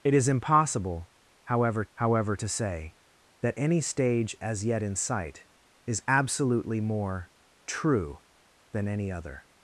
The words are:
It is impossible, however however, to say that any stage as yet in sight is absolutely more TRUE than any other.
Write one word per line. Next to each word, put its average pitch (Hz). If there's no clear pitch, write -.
It 143
is 131
impossible, 127
however 117
however, 113
to 110
say 85
that 120
any 156
stage 120
as 104
yet 113
in 101
sight 95
is 110
absolutely 123
more 101
TRUE 95
than 104
any 101
other. 80